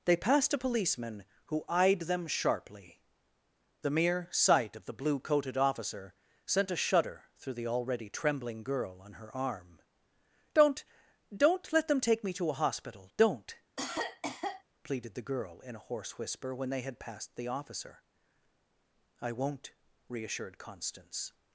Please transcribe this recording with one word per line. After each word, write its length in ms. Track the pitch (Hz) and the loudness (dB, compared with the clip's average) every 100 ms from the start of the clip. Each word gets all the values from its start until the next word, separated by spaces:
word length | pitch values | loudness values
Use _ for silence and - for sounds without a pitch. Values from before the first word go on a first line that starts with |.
They 120 | - 175 | 4 2
passed 360 | 220 285 269 | 4 4 4
a 100 | 277 | 0
policeman 600 | 262 233 180 - 117 107 - _ - | 0 0 0 -2 -4 -8 -14 _ -4
who 160 | 156 - | -4 0
eyed 320 | 170 190 196 | 4 6 4
them 240 | 165 180 | 0 -2
sharply. 760 | 165 - 147 101 - 101 95 - _ _ _ _ _ _ _ _ | -2 0 2 0 -4 -18 -18 -20 _ _ _ _ _ _ _ _
The 80 | 143 | 0
mere 380 | 151 170 180 175 | 2 2 0 -2
sight 440 | - - 156 110 | 0 6 6 4
of 100 | 107 | -8
the 80 | - | -10
blue 260 | 110 143 139 | -2 0 0
coated 380 | - 147 135 127 | 2 0 2 2
officer 560 | 139 135 104 104 95 _ _ _ | 2 2 -6 -8 -12 _ _ _
sent 260 | - 190 190 | -2 0 0
a 40 | |
shudder 500 | 175 - 180 110 82 - | -2 4 4 4 -8 -18
through 180 | _ - | _ -6
the 140 | 120 117 | -4 -2
already 420 | 123 123 123 107 | -2 0 -4 -4
trembling 540 | - 151 143 120 113 | -2 0 0 -4 -6
girl 380 | 110 139 101 92 | -4 -2 -2 -8
on 120 | 98 | -16
her 220 | 95 110 | -14 -10
arm. 440 | 131 131 98 90 82 _ _ _ _ _ _ _ | -4 -2 -4 -10 -20 _ _ _ _ _ _ _
"Don't, 300 | 320 302 277 - - _ _ _ | 6 6 6 -10 -20 _ _ _
don't 360 | 202 294 370 - | 4 4 4 2
let 160 | 320 311 | 0 4
them 140 | 277 | 2
take 220 | 226 226 | 4 2
me 100 | 202 | 0
to 160 | 180 170 | -2 -2
a 100 | 131 | 2
hospital 520 | 151 - 120 104 95 | 0 0 -10 -14 -12
don't," 400 | - 220 123 - - _ - - - 466 - 277 - 370 - _ _ | 4 4 4 -10 -20 _ -8 -4 -4 -4 -6 -10 -4 -6 -6 _ _
pleaded 320 | - 135 113 | -6 -6 -4
the 80 | 123 | -10
girl 380 | 117 135 95 85 | -4 -4 -4 -8
in 160 | 127 113 | -12 -12
a 100 | - | -6
hoarse 320 | 117 - - | -6 -6 -8
whisper 360 | 107 - 131 | -6 -4 -6
when 160 | 131 131 | -4 -2
they 120 | 135 | -2
had 180 | 127 120 | -4 -8
passed 360 | - - - - | -12 -10 -12 -8
the 120 | 120 | -4
officer. 540 | 131 147 - - - _ _ _ _ _ _ _ _ _ _ _ _ | -4 -6 -12 -12 -18 _ _ _ _ _ _ _ _ _ _ _ _
"I 100 | 120 | -6
won't," 420 | 117 139 139 - _ _ _ _ | -2 -4 -4 -14 _ _ _ _
reassured 500 | 120 110 - 101 90 | -8 -6 -8 -8 -10
Constance. 760 | - 95 - - 85 - - _ _ | -16 -10 -10 -10 -14 -10 -10 _ _